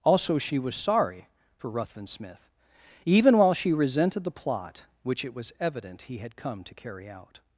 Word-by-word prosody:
Also 175 -4 +4
she 140 +1 -2
was 130 -2 -4
sorry 95 - 0 0.3
for - - -9
Ruthven 110 -3 -8
Smith, 95 -2 -12 0.6
even 220 +8 +7
while 190 -3 +7
she 175 0 0
resented 155 +6 +1
the 180 - -3
plot - - -7 0.2
which 130 +2 -3
it 125 -2 -10
was 120 -2 -10
evident 120 - -6
he 125 -3 -11
had 115 +2 -13
come 130 -9 -9
to - - -17
carry 95 +1 -14
out. 95 -3 -19
130 Hz, 180 wpm, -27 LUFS, 105-170 Hz, 0.6 s, even